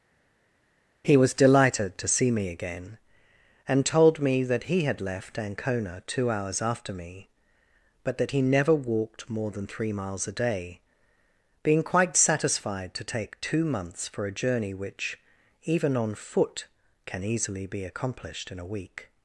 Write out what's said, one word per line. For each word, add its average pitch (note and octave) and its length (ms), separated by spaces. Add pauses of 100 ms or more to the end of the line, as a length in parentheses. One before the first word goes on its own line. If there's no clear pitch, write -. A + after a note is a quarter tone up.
(1040)
He D3+ 100
was C3 180
delighted C3 640
to G2+ 80
see B2 240
me G#2 160
again, F2+ 500 (720)
and C3+ 180
told D#3+ 320
me C3+ 240
that B2 220
he E3+ 220
had A#2+ 140
left F#2+ 380
Ancona G2+ 720
two B2 240
hours G2 320
after A2+ 280
me, F#2 380 (720)
but B2+ 160
that B2 140
he C#3 100
never C#3 320
walked A#2 560
more A2 220
than G2+ 160
three A2 240
miles G2 340
a G2+ 60
day, F#2 480 (840)
being D#3 220
quite F3+ 320
satisfied G2+ 800
to - 80
take - 360
two D#3+ 240
months G2+ 440
for - 180
a G2 80
journey A#2 400
which, - 460 (420)
even D#3+ 340
on A2 200
foot, - 500 (400)
can F#2+ 160
easily G2+ 460
be G2 160
accomplished - 680
in F#2 80
a F2 80
week. F#2+ 460 (120)